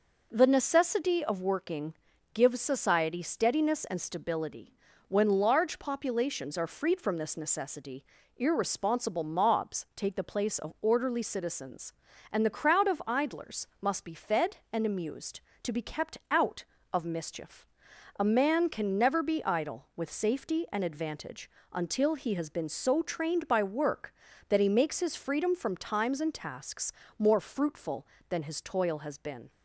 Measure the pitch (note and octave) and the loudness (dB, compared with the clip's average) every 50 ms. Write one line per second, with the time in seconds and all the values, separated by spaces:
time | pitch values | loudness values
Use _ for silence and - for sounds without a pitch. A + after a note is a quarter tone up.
0 | _ _ _ _ _ _ - A3 B3+ B3+ C4+ C4+ - - - E4 F4 - - G4 | _ _ _ _ _ _ 4 6 6 6 6 4 4 6 4 4 4 4 0 0
1 | D#4 F4+ F4 E4+ D#4 - G3+ F#3 F#3 F#3+ F#3+ F#3 _ - E3 D3 D3 D#3+ - _ | 0 2 0 0 0 -2 -4 -2 0 -2 -2 -2 _ -6 -6 -4 -4 -6 -10 _
2 | _ _ _ _ _ _ _ G#3+ A#3+ B3+ A#3 A#3+ - - C#4 - - G#3 F3 E3 | _ _ _ _ _ _ _ 4 4 4 4 2 -2 -2 -2 0 2 2 4 4
3 | D#3+ D#3+ D#3+ F3 E3+ - - _ A3 A#3 A#3+ D#4 D#4 D4+ D#4 - - - F#3+ F3 | 2 0 -2 -6 -8 -8 -2 _ 2 2 4 4 2 2 0 -2 -4 -6 -6 -6
4 | - - - E3+ D3 E3+ E3 D#3+ D#3+ D3 A2+ A#2 - - _ _ _ _ _ _ | -6 -8 -10 -8 -4 -4 -4 -2 -4 -6 -8 -12 -18 -18 _ _ _ _ _ _
5 | _ _ F#3+ G3+ G#3+ G#3+ G3 F#3+ G3+ G#3+ B3+ D#4 F4+ D#4 - - - C#4+ C#4 C4+ | _ _ 2 4 4 6 4 4 4 4 4 4 2 0 -4 -8 -6 -6 -6 -4
6 | - C4+ A#3 A#3 B3 C#4+ - - - C#3+ D3 F3+ E3 D#3+ - - - E4 F#4 F#4 | -4 -2 0 0 0 0 -2 -6 -6 -6 -2 -4 -4 -4 -4 -2 0 0 0 2
7 | - G#3+ F3+ E3 D#3 - - - D3+ - - D#3+ C3+ - - D3 C3+ C#3 C3 C#3 | 0 -2 0 0 -4 -4 -6 -6 -4 -4 -4 -4 -4 -8 -8 -12 -10 -10 -12 -12
8 | _ _ _ _ _ _ _ _ A#3+ D4+ E4+ C4 F#3+ - - - - G3+ A#3 B3 | _ _ _ _ _ _ _ _ 0 2 2 2 0 -2 -2 -2 0 0 0 0
9 | - A3+ E3+ F3 D#3 D#3 D#3+ F3 G3 A#3 G#3 G#2 - - - - - _ _ - | -2 -2 -2 -2 -4 -2 2 4 4 6 4 4 0 -4 -8 -10 -10 _ _ -4
10 | G#3+ G3 F#3 - F3+ - - G#3 G3+ G#3+ - - - D#3+ - _ - A3 A#3 B3 | -4 -2 -2 -4 -8 -4 -2 -2 -2 -2 -2 -4 -8 -8 -8 _ 2 2 4 4
11 | B3 C4 A#3+ A#3+ A3+ - - G3+ E3+ F3 - - C3+ C3+ - - - - _ _ | 2 0 -2 -2 -4 -2 -4 -4 -4 -4 -6 -6 -12 -12 -14 -14 -16 -18 _ _
12 | _ _ - - - - - G#3+ A3 G#3+ G#3+ - - D4+ E4 F#4+ G4+ G4+ F4 D4 | _ _ -20 -20 -16 -4 -2 0 0 0 0 2 2 4 4 6 4 2 0 -2
13 | - - A#3+ C4+ D4 - - B3 - - - - - _ _ _ - G3+ F#3+ - | -4 -4 -2 -2 -2 -2 -6 -10 -12 -10 -10 -12 -12 _ _ _ -2 -2 -2 -2
14 | _ F3 D#3+ - - - G#3+ A#3 D#4+ G4 - - _ _ - A3+ A3 G#3+ G3+ F#3 | _ -12 -14 -14 -4 0 2 2 2 0 -2 -10 _ _ -2 0 0 0 0 -2
15 | E3 D3+ - - - - - - _ _ _ _ - - G#3 A#3 G#3+ - - - | -4 -6 -8 -8 -12 -12 -14 -16 _ _ _ _ -6 -2 -2 -2 -4 -4 -4 -4
16 | D#4+ - - - _ _ C#4+ E4 C#4+ - - - - _ _ _ _ _ - F3+ | -4 -4 -6 -20 _ _ 4 4 4 2 0 -10 -18 _ _ _ _ _ -2 -2
17 | D#3 E3+ E3 E3 D#3 - - - - - - - - _ _ _ _ - - - | 0 0 -4 -4 -6 -8 -12 -14 -14 -16 -20 -20 -20 _ _ _ _ -20 -20 -20
18 | - - _ - G3+ G#3 A3 A#3+ C#4 D4+ D#4+ E4 F4 D#4+ - A3 G#3+ G3+ F#3+ G3 | -20 -20 _ 0 2 4 4 6 6 4 4 4 2 0 0 -2 -2 0 2 4
19 | A3+ C4+ C4 E4 D4 D4+ D#4+ D#4 - - F3+ E3 D#3 D3 A#2+ B2 - _ _ - | 4 4 4 2 0 0 -2 -2 0 0 -2 0 -2 -4 -8 -10 -14 _ _ -6
20 | E3+ - - - - G#3+ B3 C4+ - - D#4+ D#4+ E4+ - - G3+ F#3+ E3+ D3+ D3 | -6 -6 -4 -2 0 0 0 0 -2 -2 -2 -2 -2 -2 -2 -2 -2 -2 -2 -4
21 | D#3+ D#3 D3+ - - - - - - - _ - _ _ - F3+ F3 E3 - - | -4 -4 -4 -8 -10 -14 -12 -14 -16 -18 _ -20 _ _ -4 -4 -4 -2 0 0
22 | C4+ D4+ D#4+ C4 - A#3+ G3+ F3 E3 D3+ _ E3+ D#3+ D3+ - - - B3+ C4 D#4+ | 2 2 0 -2 -2 -2 -2 -2 -4 -4 _ -4 -4 -4 -6 -2 0 2 2 2
23 | E4 - - - D#4+ D#4+ F4+ F4 D#4 _ B3 A3 G#3 F#3+ G3+ B3 D4+ A#3+ - _ | 0 -2 -4 -4 -2 0 0 -2 0 _ 2 2 2 0 -2 0 0 0 0 _
24 | - - _ _ - - - - - _ G3+ G3+ G3+ G3 G3+ A3+ C#4+ D4+ - - | -10 -18 _ _ -20 -20 -20 -20 -2 _ 2 4 4 4 4 4 4 2 0 -4
25 | F4+ D#4+ - - - - C#4 D4+ E4+ F4+ F#4 - - G#3+ F#3 - - - G#3+ G#3 | -4 -4 -4 -6 -6 -2 -2 0 0 0 -2 0 -2 -4 -4 -4 -6 -4 -2 0
26 | A3 C4+ C4+ C4 D#4 D#4+ C#4+ - - D#3 C3 C3 - - - - - - - - | 0 0 0 -2 -2 -4 -4 -6 -10 -10 -10 -10 -12 -14 -10 -8 -8 -8 -8 -12
27 | - - _ - G#3+ G#3 A3 G3 - - - C4 C#4+ D4+ - - - E3 C#3 B2+ | -20 -20 _ 2 4 4 4 4 2 -4 -2 -2 -2 -2 -2 -6 -6 -6 -6 -6
28 | - _ - _ _ _ F3+ E3+ C#3+ D3+ D3+ - _ - - F#3+ F#3 E3+ D#3 D3 | -8 _ -20 _ _ _ -4 -4 -4 -4 -8 -10 _ -4 -2 0 0 0 -2 -4
29 | D3 D3+ C#3+ - _ D3+ C3+ A#2+ A#2 C3+ _ _ | -6 -10 -12 -8 _ -10 -10 -10 -14 -18 _ _